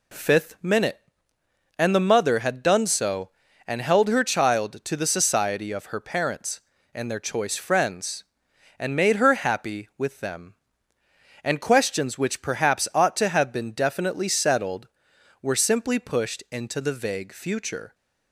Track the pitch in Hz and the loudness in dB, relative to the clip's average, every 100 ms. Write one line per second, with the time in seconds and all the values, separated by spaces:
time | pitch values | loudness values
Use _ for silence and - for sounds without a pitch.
0 | _ - - 151 - - 175 214 160 - | _ -6 2 2 2 -10 0 2 0 -4
1 | _ _ _ _ _ _ _ - 175 190 | _ _ _ _ _ _ _ 0 2 4
2 | 185 233 156 113 123 127 165 208 220 - | 6 4 4 2 0 0 2 2 2 0
3 | 107 95 95 _ _ _ - 120 123 185 | 0 -2 -6 _ _ _ -8 -6 2 4
4 | 214 226 - 180 131 117 107 104 - 151 | 4 2 0 2 2 2 -2 -10 -8 -4
5 | 156 185 - 110 101 101 104 101 - 107 | -2 0 2 2 0 -4 -6 -8 -8 -10
6 | - 175 156 104 - - _ _ _ - | -6 -4 -2 -4 -10 -12 _ _ _ -10
7 | 120 110 - 117 104 - - 185 123 90 | -6 -6 -4 -4 -4 -6 0 2 2 -4
8 | - - _ _ _ _ _ _ 127 139 | -10 -12 _ _ _ _ _ _ -4 2
9 | 196 208 262 262 131 110 113 104 104 - | 2 4 4 4 0 -2 -4 -10 -12 -6
10 | 135 - 101 85 87 _ _ _ _ _ | -6 -4 -10 -8 -14 _ _ _ _ _
11 | _ _ _ - 139 151 - 247 262 - | _ _ _ -6 -4 -2 4 4 4 -2
12 | 135 123 131 - - 120 151 131 - 151 | -4 -2 -2 -2 -6 0 2 2 0 2
13 | 185 - 208 170 135 123 117 110 135 - | 2 2 0 2 0 -2 -6 -2 -2 0
14 | 180 - 190 - 156 127 98 95 117 _ | -4 -4 -2 0 2 2 0 -8 -12 _
15 | _ _ _ _ 131 131 - 226 240 247 | _ _ _ _ -2 0 2 0 0 -2
16 | - 127 110 - - 123 117 143 135 131 | 0 -2 -2 -6 -10 -10 -6 -4 -4 -4
17 | 113 98 95 - 175 214 - 76 - _ | -6 -6 -8 -10 -6 -6 -6 -10 -12 _
18 | _ _ _ | _ _ _